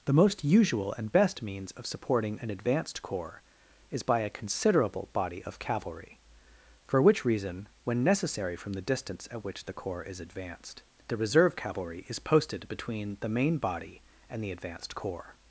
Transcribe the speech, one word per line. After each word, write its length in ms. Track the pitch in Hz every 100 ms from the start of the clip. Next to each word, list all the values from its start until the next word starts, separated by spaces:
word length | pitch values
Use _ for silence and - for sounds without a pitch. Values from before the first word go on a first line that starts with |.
The 80 | -
most 300 | 139 202 -
usual 520 | 143 202 190 110 98 -
and 140 | 110
best 320 | 180 196 -
means 280 | 107 98 95
of 120 | -
supporting 540 | - - - 123 107 107
an 100 | 113
advanced 540 | 98 107 143 160 -
corps 400 | - 95 82 - _ _ _ _ _
is 100 | 135
by 200 | - 117
a 100 | 107
considerable 800 | - 104 - 214 175 107 92 -
body 300 | 107 90 87
of 160 | - -
cavalry, 600 | - 110 92 82 - - _ - _ - - - -
for 160 | 135
which 200 | 165 214
reason, 460 | 123 110 98 90 104 _
when 200 | - 120
necessary 520 | 139 196 - - 92
from 180 | 87 104
the 80 | 98
distance 480 | 95 131 - 90 -
at 120 | 117
which 220 | 98 -
the 80 | -
corps 300 | - 98 87
is 160 | 85 92
advanced, 640 | 82 - 92 85 - - _ _ -
the 100 | 110
reserve 380 | 110 143 180
cavalry 500 | - 110 101 85 85 -
is 100 | 113
posted 500 | - 156 - 92 -
between 500 | 107 - 110 104 101
the 100 | 110
main 300 | 117 143 160
body 420 | 101 85 85 90 _ _ _
and 160 | 113
the 80 | 104
advanced 440 | 90 87 82 -
corps. 400 | - 101 85 - - _